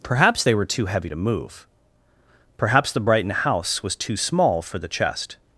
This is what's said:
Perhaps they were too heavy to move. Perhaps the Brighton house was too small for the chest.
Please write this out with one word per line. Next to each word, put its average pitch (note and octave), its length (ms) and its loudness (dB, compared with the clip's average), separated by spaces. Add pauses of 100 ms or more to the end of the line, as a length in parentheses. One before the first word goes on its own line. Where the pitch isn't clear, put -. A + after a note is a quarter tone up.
Perhaps E3+ 420 2
they A#2+ 120 4
were G#2 100 2
too A2+ 200 -2
heavy F2+ 240 -2
to D2 60 -8
move. F2+ 520 -4 (880)
Perhaps B2+ 360 2
the B2+ 80 0
Brighton G#2 300 4
house F#2+ 520 -2
was G2 120 -4
too - 220 -4
small F2 440 2
for - 180 -8
the E2+ 100 -6
chest. - 480 -4 (200)